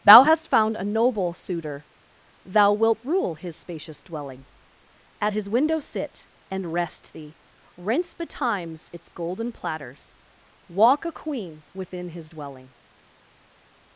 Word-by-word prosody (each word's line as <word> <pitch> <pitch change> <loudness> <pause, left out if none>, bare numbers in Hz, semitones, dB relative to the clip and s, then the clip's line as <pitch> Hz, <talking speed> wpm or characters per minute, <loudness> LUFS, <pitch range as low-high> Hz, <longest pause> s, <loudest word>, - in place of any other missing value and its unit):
Thou 220 +5 +14
hast 315 +3 +4
found 220 0 +4
a 190 - -5
noble 210 -4 +1
suitor, 155 -6 -5 0.6
Thou 205 +2 +5
wilt 225 +1 +3
rule 295 - 0
his 170 -1 -6
spacious 160 -3 -7
dwelling, 140 -7 -9 0.7
At 210 0 +1
his 205 -1 -3
window 305 +8 +2
sit - - -3 0.2
and 190 -3 -4
rest 175 -1 -2
thee, 155 0 -13 0.4
Rinse 230 - -1
betimes 195 - -3
its 170 - -12
golden 185 +8 -4
platters, 145 - -7 0.5
Walk 225 - +5
a 335 - -3
queen 195 - -7
within 180 -1 -7
his 165 -2 -9
dwelling." 140 -5 -11
185 Hz, 130 wpm, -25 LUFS, 160-225 Hz, 0.7 s, Thou